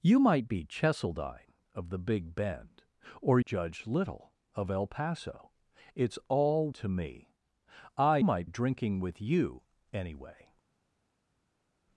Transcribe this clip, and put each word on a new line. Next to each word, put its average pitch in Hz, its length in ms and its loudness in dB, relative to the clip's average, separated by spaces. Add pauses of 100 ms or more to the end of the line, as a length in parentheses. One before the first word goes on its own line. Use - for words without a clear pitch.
You 220 160 8
might 165 280 6
be 90 180 -2
Cheseldine, 80 880 -4 (220)
of 87 160 -8
the 95 80 -4
Big 90 340 -2
Bend, 98 500 -6 (380)
or 123 240 4
Judge 85 400 -4
Little, 131 460 -4 (240)
of 98 140 -2
El 98 180 0
Paso - 600 -8 (440)
it's 123 240 -2 (120)
all 147 420 2
to - 160 -8
me. 82 460 -4 (640)
I 147 260 4
might 90 260 2
drinking 107 560 -2
with 92 220 -4
you 107 400 0 (280)
anyway." 78 600 -10 (1400)